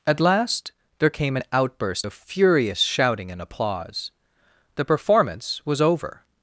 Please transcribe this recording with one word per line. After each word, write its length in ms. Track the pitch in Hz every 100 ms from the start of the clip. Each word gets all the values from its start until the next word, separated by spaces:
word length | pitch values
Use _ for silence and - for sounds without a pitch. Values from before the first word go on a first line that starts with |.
| -
At 120 | 151
last 520 | 170 196 233 - - _ _ _
there 100 | 156
came 280 | - 143
an 80 | 135 -
outburst 560 | 131 131 _ 104 90
of 100 | 104
furious 640 | - - 185 190 160 110 95
shouting 500 | - - 127 107 90
and 100 | 87
applause. 720 | 85 - 110 92 90 - - _ _ _ _ _ _ -
The 80 |
performance 760 | 139 151 - 220 135 85 - -
was 160 | - 143
over. 440 | 156 170 73 - _ _